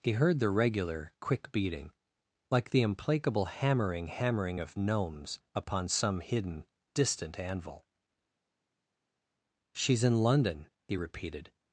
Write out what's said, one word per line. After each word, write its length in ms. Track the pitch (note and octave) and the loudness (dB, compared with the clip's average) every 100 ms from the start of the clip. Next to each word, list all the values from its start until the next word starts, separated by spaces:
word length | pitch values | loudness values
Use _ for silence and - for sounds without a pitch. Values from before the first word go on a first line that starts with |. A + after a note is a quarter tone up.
He 100 | - | 0
heard 260 | G#2+ D#3+ D#3 | 2 4 4
the 100 | A2 | 2
regular, 640 | G2 A#2 G#2 F2 D#2+ D#2 _ | 4 4 2 -2 -4 -8 _
quick 320 | - C3+ - | -2 -2 0
beating, 400 | A2 F#2+ D#2 D2+ _ _ _ _ _ _ | -2 -2 -4 -10 _ _ _ _ _ _
like 200 | B2 - | 0 4
the 120 | C3+ | 2
implacable 640 | A2+ F#2+ - D3+ D3 G#2+ F#2+ | 2 0 0 0 0 0 -2
hammering 600 | - C#3 C3 G2+ E2+ E2 | -2 0 2 0 -2 -6
hammering 540 | - B2 A2+ F2+ F2 | -4 -2 0 -2 -4
of 180 | D#2+ - | -6 -2
gnomes 640 | G2+ G#2+ F2 D2+ - - _ | 0 0 -2 -6 -12 -14 _
upon 340 | - - G2 F2+ | -8 -2 -2 -2
some 320 | - G#2+ F#2 | 0 0 -2
hidden, 440 | - A#2+ F#2 D#2+ - _ _ | -2 -4 -2 -8 -12 _ _
distant 460 | - C3 - D#2+ D#2+ | 0 0 -2 -8 -8
anvil. 480 | F#2 F#2+ F2 - _ _ _ _ _ _ _ _ _ _ _ _ _ _ _ _ _ _ _ - | -6 -6 -8 -14 _ _ _ _ _ _ _ _ _ _ _ _ _ _ _ _ _ _ _ -4
"She's 260 | - A#2+ | 2 4
in 220 | B2 A2+ | 4 6
London," 440 | A2+ C#3+ G#2+ D2+ D2+ _ - | 6 4 2 -2 -12 _ -6
he 80 | |
repeated. 580 | G2 D#2+ - E2 D2 D#2 _ _ | -4 -4 -8 -10 -10 -14 _ _